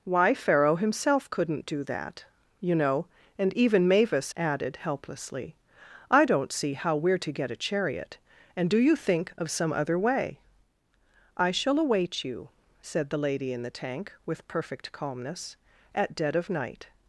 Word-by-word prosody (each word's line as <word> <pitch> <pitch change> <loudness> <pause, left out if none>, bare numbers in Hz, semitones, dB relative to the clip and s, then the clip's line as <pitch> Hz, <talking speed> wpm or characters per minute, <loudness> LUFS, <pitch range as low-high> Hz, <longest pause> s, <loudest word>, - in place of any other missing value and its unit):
Why, 180 +3 +5
Pharaoh 150 - +4
himself 265 - +1
couldn't 165 -5 -2
do 145 -3 -4
that, - - -7 0.3
you 180 -1 0
know." 145 0 +2 0.3
And 190 -1 +1
even 220 -6 +5
Mavis 190 - +4
added 145 -5 -2
helplessly, 145 -3 -8 0.5
"I 280 +4 +9
don't 135 - +1
see 145 -2 -1
how 155 +4 -1
we're 180 +5 +2
to 160 -2 -5
get 140 -4 -4
a 115 - -7
chariot," 200 - -3 0.4
and 175 0 +1
"do 215 - +4
you 285 +8 +6
think 185 - 0
of 170 -4 -5
some 165 -2 0
other 165 +4 0
way." 245 +7 0 1.0
"I 180 0 +3
shall 265 - +2
await 195 - +1
you," 130 - -8 0.3
said 155 -5 -4
the 155 - -1
lady 140 -3 -2
in 120 - -6
the 120 0 -7
tank 135 - -8
with 160 -1 -7
perfect 155 -6 -6
calmness, 140 +4 -8 0.4
"at 205 0 -1
dead 155 -2 -1
of 170 +1 0
night." - - -5
170 Hz, 165 wpm, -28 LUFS, 145-195 Hz, 1.0 s, I